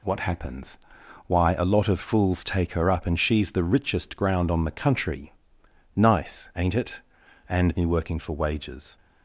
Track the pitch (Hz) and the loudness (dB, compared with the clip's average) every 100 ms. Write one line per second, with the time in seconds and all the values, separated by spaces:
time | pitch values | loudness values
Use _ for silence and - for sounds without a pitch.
0 | 95 98 95 90 76 65 - - - - | -2 -2 -2 -4 -6 -10 -12 -14 -20 -20
1 | - - - 87 85 87 90 104 101 90 | -20 -20 0 4 4 2 2 2 2 0
2 | - 110 98 90 - 95 87 87 87 87 | 0 2 2 0 -2 -2 -2 0 2 0
3 | - 82 - 113 98 95 85 135 - 90 | 0 -2 2 2 2 0 0 0 0 -4
4 | - - 98 92 85 85 80 - 143 127 | -4 -2 0 2 2 0 -2 -2 0 0
5 | - 69 - _ _ _ _ _ _ - | -2 -6 -12 _ _ _ _ _ _ 2
6 | 110 95 - - - - 90 107 - - | 4 4 0 -10 -10 -2 -2 0 -4 -10
7 | _ _ _ - - 90 90 85 82 85 | _ _ _ -20 -4 0 2 2 0 0
8 | - 82 - 73 76 78 - 65 - - | -2 -8 -6 -4 -2 -4 -8 -12 -14 -16
9 | _ _ | _ _